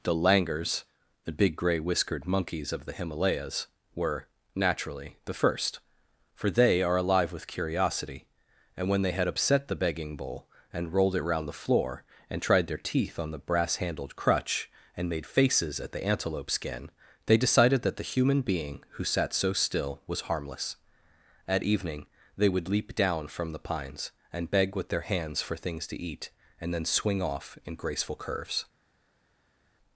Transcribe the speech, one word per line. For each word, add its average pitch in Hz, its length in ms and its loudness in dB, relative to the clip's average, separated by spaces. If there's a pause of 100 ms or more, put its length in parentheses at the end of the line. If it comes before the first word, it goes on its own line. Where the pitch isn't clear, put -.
The 85 120 0
langurs, 85 680 2 (420)
the 82 60 -6
big 80 260 2
gray 85 260 0
whiskered 82 440 -2
monkeys 87 460 -2
of 76 140 -6
the - 80 -8
Himalayas, 80 760 -2 (280)
were, 78 320 -2 (280)
naturally, 82 680 -2
the 92 80 -6
first, - 480 0 (520)
for - 160 0
they 95 320 6
are 90 140 2
alive 92 380 4
with 82 140 -10
curiosity; 80 800 -2 (520)
and 92 100 -2
when 98 140 2
they 92 100 2
had 90 160 0
upset 135 400 0
the 95 80 0
begging 78 400 -2
bowl, 67 320 -8 (240)
and 87 220 -4
rolled 95 240 4
it 76 60 0
round 80 260 0
the - 40 -8
floor, 73 520 0 (240)
and 85 120 -2
tried 92 260 4
their 80 100 -4
teeth - 420 -2
on 78 120 -4
the 78 80 -6
brass 85 380 0
handled 82 380 -4
crutch, - 560 0 (240)
and 90 140 -2
made 80 180 -2
faces 85 540 2
at - 100 -8
the - 120 -6
antelope 80 460 -2
skin, 65 400 -6 (360)
they 113 120 8
decided 127 440 6
that 95 160 0
the 104 60 -6
human 135 380 2
being 76 500 -2
who - 120 -6
sat 87 300 0
so 95 180 0
still 73 560 -2
was 85 140 -4
harmless. 71 560 -6 (680)
At 95 180 0
evening, 85 420 0 (320)
they 101 100 4
would 92 220 2
leap 104 260 0
down 85 320 2
from 82 240 -6
the 78 80 -8
pines, 71 540 -6 (180)
and 85 200 -4
beg 98 260 2
with 92 120 -4
their 85 120 0
hands 82 400 -2
for - 160 -4
things 82 300 -6
to - 140 -8
eat, 80 280 -8 (320)
and 87 120 -2
then 82 120 -2
swing 101 360 0
off 71 440 -4
in 82 100 -8
graceful 76 400 -4
curves. - 480 -8 (1300)